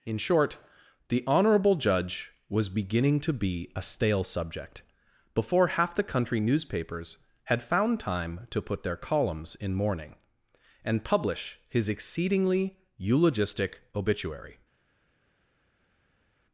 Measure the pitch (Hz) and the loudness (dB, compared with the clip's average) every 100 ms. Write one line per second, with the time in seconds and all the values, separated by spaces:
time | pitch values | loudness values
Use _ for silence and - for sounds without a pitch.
0 | - 110 - 170 143 - - _ _ _ | -4 -4 2 4 4 -2 -18 _ _ _
1 | _ 123 131 151 214 208 202 180 110 92 | _ -2 2 4 6 4 4 2 2 2
2 | 90 - - _ _ 104 98 98 95 113 | 0 -8 -12 _ _ -2 0 -2 0 2
3 | 139 147 160 131 98 87 85 - - - | 2 2 0 -2 -2 -2 -6 -6 -6 0
4 | 107 101 92 87 82 78 73 - _ _ | 2 2 0 -4 -6 -8 -12 -18 _ _
5 | _ _ _ - - 180 175 - 175 - | _ _ _ -4 2 2 4 2 0 0
6 | 196 131 120 117 107 151 - 90 80 85 | -2 -2 0 0 2 2 0 -6 -4 -8
7 | 85 - _ _ - 123 - 175 220 226 | -8 -12 _ _ -4 -4 0 0 0 -2
8 | - 90 85 85 117 110 - 101 92 85 | -2 -2 -4 -8 -6 -6 -4 -6 -4 -8
9 | - 151 113 78 80 - 101 95 104 87 | -2 0 0 -2 -8 -8 -4 0 0 -2
10 | 76 - _ _ _ _ _ _ - 110 | -8 -18 _ _ _ _ _ _ -2 -2
11 | - 202 117 82 - - _ 120 104 104 | 2 0 0 -4 -8 -14 _ -2 0 -2
12 | - - 180 190 185 185 190 - _ - | -2 0 0 2 2 2 -2 -6 _ -8
13 | 92 135 170 117 101 - 98 - _ 104 | 2 4 4 4 -2 -2 -4 -6 _ -4
14 | 98 101 85 71 76 - _ _ _ _ | -2 -2 -4 -10 -14 -20 _ _ _ _
15 | _ _ _ _ _ _ _ _ _ _ | _ _ _ _ _ _ _ _ _ _
16 | _ _ _ _ _ | _ _ _ _ _